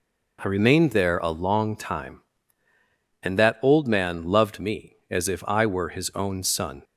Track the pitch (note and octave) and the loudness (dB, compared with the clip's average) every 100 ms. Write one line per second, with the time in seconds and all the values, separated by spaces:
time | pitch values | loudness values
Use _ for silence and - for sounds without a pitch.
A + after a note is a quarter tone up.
0 | _ _ _ _ G2+ G2 A2+ D3+ D#3+ A2 | _ _ _ _ -4 2 4 6 4 4
1 | F2 E2+ E2+ E2 F2+ G#2+ G#2+ G#2 - E2 | 2 0 -2 -2 0 0 0 -6 -6 -8
2 | C2+ - _ _ _ _ _ _ _ _ | -8 -18 _ _ _ _ _ _ _ _
3 | _ _ F2+ F#2+ A2 - C3+ D3+ C3+ G2+ | _ _ -4 2 2 4 4 4 4 0
4 | F2+ E2+ E2+ G#2 G#2+ - F#2 G2+ - _ | 0 -4 0 2 2 -2 -8 -8 -12 _
5 | _ F#2 F#2 F2 - G#2 A2+ F#2 E2 F#2+ | _ -4 -4 -6 -2 0 0 -2 -6 -8
6 | F2 F#2 G2 F#2+ F2+ - E2+ C#2 _ | -8 -6 -6 -4 -4 -4 -6 -10 _